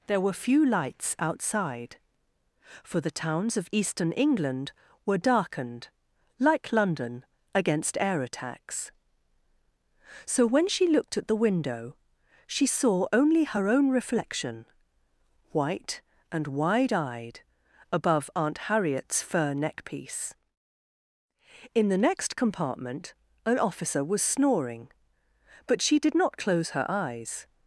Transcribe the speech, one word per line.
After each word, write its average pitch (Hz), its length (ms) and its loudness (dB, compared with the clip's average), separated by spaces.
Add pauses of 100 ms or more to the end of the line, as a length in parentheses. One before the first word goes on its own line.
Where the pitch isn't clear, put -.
There 202 140 2
were 190 120 0
few 277 320 4
lights 180 540 0
outside, 156 760 -4 (840)
for - 180 -2
the 156 100 -2
towns 165 440 -2
of 185 140 -2
Eastern 190 440 0
England 143 580 0 (320)
were 196 140 0
darkened, 151 720 -2 (480)
like 302 340 2
London, 147 540 0 (280)
against 170 460 0
air 190 220 0
attacks. - 720 -10 (1300)
So - 220 4
when 285 220 4
she 381 200 2
looked - 300 2
at - 100 -6
the 220 120 0
window 139 560 0 (500)
she - 200 0
saw 196 460 2
only 302 320 4
her 202 240 0
own 269 220 4
reflection, 175 760 -2 (840)
white 156 500 -2 (300)
and 156 160 -4
wide 180 440 0
eyed, 120 500 -6 (500)
above 165 420 2
Aunt 156 320 -2
Harriet's 170 560 0
fur 147 320 0
neckpiece. - 800 -6 (1400)
In 214 140 4
the 190 140 2
next - 320 0
compartment 156 760 -4 (300)
an 240 160 2
officer 156 440 -2
was 196 180 -2
snoring, 135 680 0 (760)
but 247 140 2
she 302 180 4
did 311 160 2
not 330 240 2
close 170 320 0
her 139 180 -2
eyes. 127 600 -6 (180)